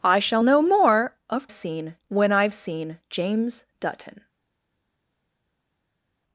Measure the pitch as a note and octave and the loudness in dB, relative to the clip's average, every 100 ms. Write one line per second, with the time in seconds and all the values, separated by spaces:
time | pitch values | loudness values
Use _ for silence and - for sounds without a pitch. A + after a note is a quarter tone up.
0 | - F#3+ - A3+ A#3 C#4+ E4 G4 D#4+ G#3+ | 4 2 2 2 4 4 4 4 4 4
1 | A#3+ _ - A#3+ - - F3+ D#3+ D#3 E3 | 0 _ -8 -8 -6 -8 -6 -8 -10 -14
2 | _ G3+ G3+ G3+ G#3 G3+ - D#3+ D#3+ D#3+ | _ 0 2 2 0 -2 -6 -8 -8 -12
3 | _ - F3+ A3 A#3 - _ _ F3+ - | _ -6 -2 -2 -2 -6 _ _ -8 -8
4 | - - _ _ _ _ _ _ _ _ | -20 -20 _ _ _ _ _ _ _ _
5 | _ _ _ _ _ _ _ _ _ _ | _ _ _ _ _ _ _ _ _ _
6 | _ _ _ | _ _ _